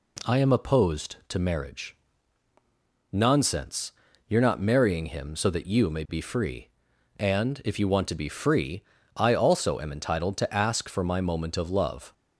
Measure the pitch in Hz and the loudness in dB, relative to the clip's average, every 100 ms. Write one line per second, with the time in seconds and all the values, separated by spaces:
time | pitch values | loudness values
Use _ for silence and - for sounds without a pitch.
0 | _ - - 131 135 123 - 135 92 76 | _ -10 0 2 4 2 4 4 4 0
1 | - - _ 95 90 82 69 - - _ | -8 -16 _ -2 0 -2 -6 -12 -16 _
2 | _ _ _ _ _ _ _ _ _ _ | _ _ _ _ _ _ _ _ _ _
3 | _ 98 117 143 - 80 65 - - _ | _ 2 4 4 2 -2 -6 -10 -10 _
4 | _ _ _ 107 123 92 98 131 117 82 | _ _ _ 2 2 2 2 4 2 0
5 | 80 80 71 78 101 82 85 113 95 80 | -4 -8 -8 -2 0 0 0 2 2 0
6 | 78 80 - 127 90 60 - _ _ _ | -4 -6 -4 -4 -4 -6 -14 _ _ _
7 | _ - 101 98 120 139 - 101 98 98 | _ -4 0 0 0 -2 -4 0 2 2
8 | 90 80 73 - 143 147 67 87 _ _ | 0 -4 -6 -2 2 2 0 -8 _ _
9 | _ - 113 98 123 180 - 69 78 73 | _ 0 2 4 4 2 0 -2 -4 -6
10 | - 82 90 98 - 104 107 117 - - | -4 -2 -2 -2 -2 0 0 -2 -4 -4
11 | 87 90 90 82 82 90 82 95 80 60 | -2 0 0 -2 -4 -4 -2 0 0 -4
12 | - _ _ | -16 _ _